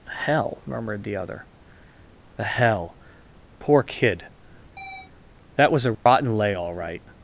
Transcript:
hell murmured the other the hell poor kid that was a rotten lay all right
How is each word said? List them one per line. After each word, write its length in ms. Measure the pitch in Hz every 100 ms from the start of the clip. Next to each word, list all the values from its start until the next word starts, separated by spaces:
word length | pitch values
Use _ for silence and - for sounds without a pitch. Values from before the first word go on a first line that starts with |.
| -
hell 540 | - - 151 - -
murmured 380 | - 120 113 104
the 120 | 107
other 300 | 101 92 - - - - - - - - - - -
the 60 |
hell 520 | 107 - 117 101 85 - - - - - - -
poor 240 | - 147
kid 400 | - - 120 87 - - - - - - 762 762 - - - - - -
that 160 | 139
was 140 | 117 120
a 60 |
rotten 460 | 110 120 127 131 107
lay 160 | 104
all 200 | 95 87
right 280 | 87 82 90 - -